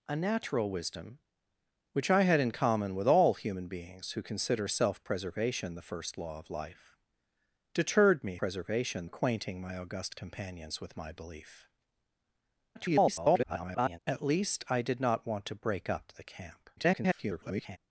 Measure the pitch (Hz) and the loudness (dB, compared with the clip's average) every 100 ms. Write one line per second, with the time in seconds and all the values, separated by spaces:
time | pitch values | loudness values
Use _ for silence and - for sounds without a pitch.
0 | - 151 185 226 - 131 104 92 80 92 | -4 -2 0 -2 0 0 0 -2 -4 -8
1 | 98 131 _ _ _ _ _ _ _ 139 | -12 -16 _ _ _ _ _ _ _ -4
2 | 127 190 185 160 123 - 127 110 101 95 | 4 4 6 6 4 2 2 4 0 2
3 | 107 170 156 101 110 92 90 92 87 92 | 6 8 6 4 -4 -4 -6 -8 -10 -12
4 | - 113 - 104 - 117 101 - 110 - | -8 -8 -6 -6 -2 -2 -2 0 0 0
5 | - 98 92 104 120 - 95 85 - 85 | -6 -6 -4 -2 -2 -2 -6 -8 -8 -8
6 | - - 82 78 80 78 78 - - _ | -8 -8 -8 -8 -8 -8 -8 -12 -20 _
7 | _ _ _ _ _ _ _ - - - | _ _ _ _ _ _ _ -2 2 6
8 | 202 160 101 90 98 92 87 110 127 95 | 6 6 0 -2 -2 -2 -2 -2 -2 -6
9 | 82 - 131 110 - 92 92 92 90 95 | -8 0 0 0 -4 -6 -6 -8 -8 -8
10 | - - 95 - 95 87 80 - 87 - | -8 -10 -10 -8 -8 -10 -10 -10 -10 -10
11 | 78 78 85 78 - - _ _ _ _ | -10 -10 -12 -14 -16 -20 _ _ _ _
12 | _ _ _ _ _ _ _ - - 160 | _ _ _ _ _ _ _ -8 2 4
13 | 165 - 143 185 - 85 87 92 123 85 | 4 4 4 4 2 -4 -4 -2 -2 -2
14 | - 127 139 165 202 - - 127 120 127 | -4 -2 0 0 0 -4 -2 0 0 0
15 | 127 113 120 104 - 104 117 95 - 87 | 2 0 0 -6 -6 -6 -4 -2 -2 -4
16 | - - - - 85 - - _ 165 185 | -6 -20 -18 -16 -16 -18 -20 _ 2 4
17 | 185 - 107 85 - 175 - 147 _ | 2 0 -2 -4 -4 -6 -6 -16 _